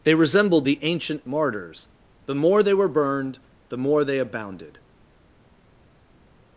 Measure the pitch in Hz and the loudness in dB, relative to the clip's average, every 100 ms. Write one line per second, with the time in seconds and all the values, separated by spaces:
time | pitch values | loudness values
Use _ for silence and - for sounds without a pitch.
0 | 151 160 156 190 208 165 135 143 151 170 | 4 4 4 4 4 2 2 -2 -2 -4
1 | - 151 127 147 147 104 85 80 - _ | -4 -8 -6 -2 -2 -4 -12 -18 -20 _
2 | _ _ - 139 160 202 196 196 196 139 | _ _ -8 0 2 4 4 2 2 0
3 | 139 139 135 127 _ _ _ 123 135 151 | 0 -2 -6 -10 _ _ _ -6 0 2
4 | 139 135 120 113 101 92 78 - _ _ | 2 -2 -4 -8 -10 -14 -18 -20 _ _
5 | _ _ _ _ _ _ _ _ _ _ | _ _ _ _ _ _ _ _ _ _
6 | _ _ _ _ _ | _ _ _ _ _